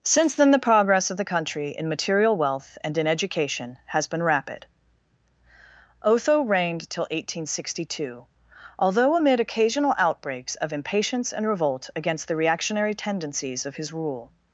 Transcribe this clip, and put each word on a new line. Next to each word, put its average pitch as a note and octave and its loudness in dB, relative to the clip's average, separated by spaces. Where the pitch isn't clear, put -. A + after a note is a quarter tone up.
Since D#4 4
then C#4+ 6
the C#4 4
progress G3+ 4
of F#3 -6
the G3 -4
country D#3 -4
in D#3+ -4
material G3+ 2
wealth C#3 -2
and D#3 -4
in D#3 0
education D#3 -2
has D#3 -2
been E3 -4
rapid. D3+ -2
Otho A#3+ 4
reigned F3+ 0
till E3+ -4
eighteen D#3+ -6
sixty - -6
two, B2+ -8
although A#3+ 4
amid C#4+ 4
occasional A#3 0
outbreaks C#3 -2
of D#3 -6
impatience G#3 -2
and G#3+ -4
revolt D#3+ 0
against D#3+ -4
the E3 0
reactionary G#3 0
tendencies D3 -6
of C#3+ -10
his D#3 -8
rule. C#3+ -6